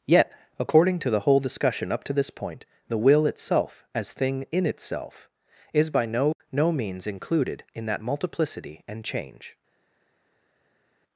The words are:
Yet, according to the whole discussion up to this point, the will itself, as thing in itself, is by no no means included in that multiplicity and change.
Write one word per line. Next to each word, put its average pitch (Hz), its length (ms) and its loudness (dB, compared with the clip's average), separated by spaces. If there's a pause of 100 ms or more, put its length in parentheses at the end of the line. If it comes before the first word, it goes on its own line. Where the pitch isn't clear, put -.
Yet, 160 260 4 (280)
according 175 400 4
to 139 100 -2
the 107 120 2
whole 139 180 4
discussion 131 520 -2
up 117 140 -4
to - 80 -4
this 139 160 0
point, - 360 -10 (220)
the 117 100 -2
will 143 280 6
itself, - 580 -2 (100)
as 110 180 -4
thing 135 400 -4
in 185 140 0
itself, - 640 -6 (440)
is 156 160 2
by 135 160 0
no 123 280 0 (180)
no 151 200 2
means 101 360 -4
included 101 560 -2 (120)
in 113 120 -6
that 107 140 -4
multiplicity 120 880 -6
and 110 160 -10
change. 67 540 -10 (1600)